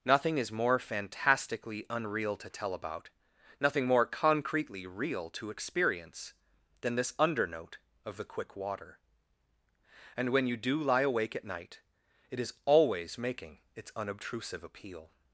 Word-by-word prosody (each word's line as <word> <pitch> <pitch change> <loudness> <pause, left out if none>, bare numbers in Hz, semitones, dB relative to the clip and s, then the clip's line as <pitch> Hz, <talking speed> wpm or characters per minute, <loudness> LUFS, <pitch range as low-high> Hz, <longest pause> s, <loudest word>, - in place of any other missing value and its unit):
Nothing 140 +4 +5
is 115 -5 -1
more 120 +3 +3
fantastically 110 +1 +1
unreal 110 -2 -2
to - - -13
tell - - -5
about, - - -8 0.5
nothing 140 -1 +3
more 125 -2 +6
concretely 155 - +1
real 90 -3 -4
to 110 -2 -7
experience, 90 - -1 0.5
than 120 -1 -1
this 125 0 0
undernote 85 - +1 0.3
of - - -9
the - - -7
quick - - -8
water. 100 0 -7 1.2
And 125 0 0
when 135 -1 +4
you 120 -1 -1
do 130 +7 0
lie 130 -3 +4
awake 115 -5 +1
at - - -6
night, - - -9 0.5
it 125 - -6
is 120 - -3
always 140 - +5
making 120 - -6 0.2
its - - -12
unobtrusive 105 +2 -6
appeal. 80 0 -14
120 Hz, 140 wpm, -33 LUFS, 105-135 Hz, 1.2 s, more